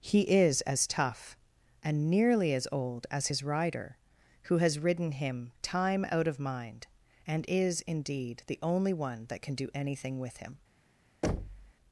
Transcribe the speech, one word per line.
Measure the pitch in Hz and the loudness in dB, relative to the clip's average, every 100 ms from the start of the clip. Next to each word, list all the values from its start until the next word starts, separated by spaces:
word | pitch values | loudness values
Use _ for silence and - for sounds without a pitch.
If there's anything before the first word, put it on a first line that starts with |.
He | - 208 | 6 4
is | 196 190 175 135 | 6 6 6 4
as | - 135 - | 0 0 0
tough, | - 131 113 - - _ _ _ _ | 2 0 -2 -16 -20 _ _ _ _
and | 151 151 151 | -2 0 2
nearly | 190 233 233 170 | 4 4 4 2
as | 131 - | 0 0
old | 143 127 120 - | -2 -4 -6 -6
as | 139 | -4
his | - 135 | -2 -2
rider, | 139 151 170 117 - - _ _ _ _ | -2 0 0 -2 -10 -14 _ _ _ _
who | - 170 | 0 4
has | 170 147 | 4 4
ridden | 170 175 170 | 0 2 -2
him | 135 139 123 120 _ | -2 -4 -4 -8 _
time | - 180 185 190 190 | -4 0 2 0 0
out | 165 | 0
of | 160 139 | 0 -2
mind, | 139 127 117 113 - _ _ _ - | -4 -4 -8 -14 -18 _ _ _ -4
and | 160 - | -2 0
is, | 185 185 170 | 2 2 0
indeed, | - 160 143 139 123 123 - | -2 -4 -2 -4 -4 -8 -8
the | - | -4
only | 160 180 196 | 0 2 2
one | 175 139 113 113 | 0 -4 -6 -10
that | 123 | -10
can | - | -6
do | 131 135 | -4 -4
anything | 139 139 139 131 131 | -4 -4 -4 -6 -6
with | 127 - | -8 -10
him. | - 139 _ _ _ _ _ _ - - - - - _ _ | -14 -16 _ _ _ _ _ _ -2 -2 -6 -14 -20 _ _